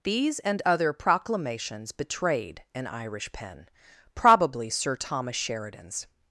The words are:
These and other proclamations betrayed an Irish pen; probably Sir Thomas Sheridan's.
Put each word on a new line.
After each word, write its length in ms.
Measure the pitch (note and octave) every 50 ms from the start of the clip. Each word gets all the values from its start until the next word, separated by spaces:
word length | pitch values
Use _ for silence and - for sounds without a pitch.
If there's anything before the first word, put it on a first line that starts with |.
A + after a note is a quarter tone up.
| _
These 360 | G3 G#3 A#3+ C4+ D#4 D4 -
and 240 | - G3+ G3+ F#3+ -
other 280 | F3+ F3 E3 E3 D3+ D3
proclamations 960 | - - F#3+ F3 - - - A3+ G3+ D#3 B2 A#2 A2 - - A2+ G#2+ A2 A2
betrayed 720 | - - C#3+ _ - - F3+ F3 D3+ A#2+ G#2 E2+ - - - _ -
an 140 | B2+ B2+
Irish 440 | G#2+ - A#2 A2+ A2 G#2 G#2 - - -
pen; 360 | - A2+ F#2+ F2+ C#2 D#2+ _ _ _ _ - - - _ - _
probably 560 | - - A#3+ A3+ F#3 F3+ C#3+ B2+ A#2+ A#2 A2+
Sir 240 | - - - C#3+ C3
Thomas 400 | - - - D3+ C3+ B2 B2 A#2
Sheridan's. 720 | - - - A#2 A2 G#2 G#2 G2+ G2+ F2 E2+ - - - _ _ _ _ _